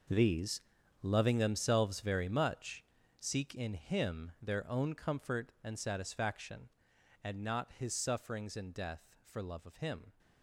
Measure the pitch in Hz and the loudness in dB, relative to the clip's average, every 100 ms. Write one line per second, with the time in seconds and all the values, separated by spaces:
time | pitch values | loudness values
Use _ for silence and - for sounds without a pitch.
0 | - 98 117 82 98 - - _ _ _ | 2 6 6 4 -2 -6 -8 _ _ _
1 | 95 107 110 120 107 104 - 113 104 98 | 2 4 6 6 4 2 4 6 4 0
2 | 104 95 90 123 143 - - - _ _ | 0 2 2 2 0 -2 -10 -14 _ _
3 | _ _ - 135 139 127 113 90 - 196 | _ _ -2 -2 -2 -4 -4 -4 -2 0
4 | 110 80 82 - 104 101 - 123 147 156 | 2 0 -8 -8 -2 -2 0 0 0 -2
5 | - 143 - 120 117 _ 113 110 113 98 | -4 -4 -2 -4 -4 _ -8 -4 -2 -2
6 | 95 - 110 - - 110 123 _ _ _ | -4 -2 -2 -2 -12 -12 -16 _ _ _
7 | _ - 104 98 107 117 - - 120 - | _ -8 -6 -4 -2 -2 -4 -6 -4 -2
8 | - 120 - 110 104 107 95 87 87 82 | 0 -2 -2 -6 -4 -6 -8 -4 -4 -6
9 | - - - 113 92 85 85 - 156 98 | -12 -20 -10 -6 -6 -6 -10 -6 -6 -4
10 | - _ _ _ | -10 _ _ _